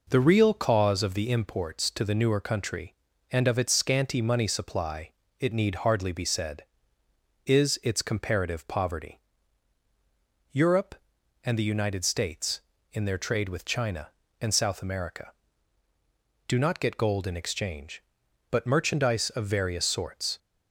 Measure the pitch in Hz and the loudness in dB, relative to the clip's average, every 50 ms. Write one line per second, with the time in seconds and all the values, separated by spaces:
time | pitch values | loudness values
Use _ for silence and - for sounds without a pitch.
0 | _ - 135 131 127 156 185 214 220 220 208 - - - 117 107 104 101 101 95 | _ 2 2 6 6 8 8 8 6 6 4 2 2 4 6 6 6 4 4 2
1 | 110 98 92 104 107 120 123 117 104 - - 101 87 78 - - - - _ - | -2 -2 -2 -2 -2 0 0 -2 -2 -4 -4 -6 -6 -6 -6 -6 -6 -6 _ -2
2 | 117 101 104 107 117 113 107 101 - - 113 101 - - - 85 85 92 _ _ | -2 0 2 2 2 2 2 0 0 -2 -4 -2 -2 -6 -6 -8 -10 -12 _ _
3 | _ _ _ _ _ _ - 127 123 123 117 123 120 - - - - - 131 135 | _ _ _ _ _ _ -2 2 2 2 2 2 0 2 0 0 2 2 2 0
4 | 139 - - 127 110 113 120 120 113 98 - - - - - 98 85 80 78 78 | 0 0 -2 0 2 2 2 2 0 0 -2 -4 -6 -4 -4 -4 -4 -2 -6 -8
5 | 82 - _ _ _ _ _ _ 135 123 107 113 107 104 90 - - 117 113 101 | -12 -14 _ _ _ _ _ _ -4 -2 0 2 0 0 0 0 2 2 2 2
6 | 92 95 87 92 87 - - - 85 78 73 - - _ _ _ _ _ _ _ | 0 -4 -4 -4 -4 -2 -2 -2 -4 -8 -8 -12 -18 _ _ _ _ _ _ _
7 | _ _ _ _ _ _ _ _ _ - 135 139 143 139 - - - 120 107 - | _ _ _ _ _ _ _ _ _ 4 4 4 4 2 0 -2 -2 -2 -2 -2
8 | - - 110 101 - - 113 101 92 85 85 80 - - - 104 92 87 85 78 | -2 -2 -4 -4 0 0 0 0 0 -2 -4 -8 -8 -4 -2 -2 -2 -2 -4 -6
9 | 73 - - _ _ _ _ _ _ _ _ _ _ _ _ _ _ _ _ _ | -10 -12 -18 _ _ _ _ _ _ _ _ _ _ _ _ _ _ _ _ _
10 | _ _ _ _ _ _ _ _ _ _ - 135 156 175 180 190 202 _ - - | _ _ _ _ _ _ _ _ _ _ 2 4 4 6 4 2 2 _ -16 -20
11 | _ _ _ _ _ _ _ _ _ 123 117 110 107 104 104 107 104 104 98 95 | _ _ _ _ _ _ _ _ _ -2 -2 0 0 0 0 0 0 -2 -2 -2
12 | 87 - - - 110 82 78 _ - - - - _ _ _ _ _ _ - 110 | -2 -2 0 0 -2 -2 -4 _ -6 -6 -6 -6 _ _ _ _ _ _ -4 -2
13 | 104 98 95 92 - - 120 107 104 92 90 87 - - - 127 120 110 90 78 | -2 -2 -2 -2 -2 -2 -2 -2 -2 -2 -6 -8 -6 -6 -4 -2 -2 -2 -4 -6
14 | 73 - _ _ _ _ _ _ 120 110 98 - 117 104 95 - - 95 95 95 | -10 -14 _ _ _ _ _ _ -4 0 0 0 0 0 -2 -4 -6 -6 -4 -4
15 | 87 85 _ - - - _ _ _ _ _ _ _ _ _ _ _ _ _ _ | -6 -8 _ -14 -16 -16 _ _ _ _ _ _ _ _ _ _ _ _ _ _
16 | _ _ _ _ _ _ _ _ _ - 123 123 139 160 - - - 120 - - | _ _ _ _ _ _ _ _ _ -2 0 0 2 0 -2 -2 -2 -4 0 0
17 | 117 107 101 98 92 98 87 87 - - - - 104 95 82 73 71 80 - - | 0 0 0 0 -2 -4 -6 -6 -6 -6 -4 -4 -4 -6 -6 -10 -12 -16 -18 -18
18 | _ _ _ _ _ _ _ _ _ _ - 117 - 127 131 160 - - - 151 | _ _ _ _ _ _ _ _ _ _ -2 -2 2 2 0 2 2 0 0 2
19 | 135 123 117 107 - - - 127 107 98 107 101 95 90 87 85 - - - - | 2 2 2 0 -2 -4 -4 -4 -2 0 0 0 0 0 -2 -2 -2 -2 -2 -2
20 | 87 - - _ - - - - _ _ _ _ _ _ | -4 -8 -8 _ -6 -6 -6 -8 _ _ _ _ _ _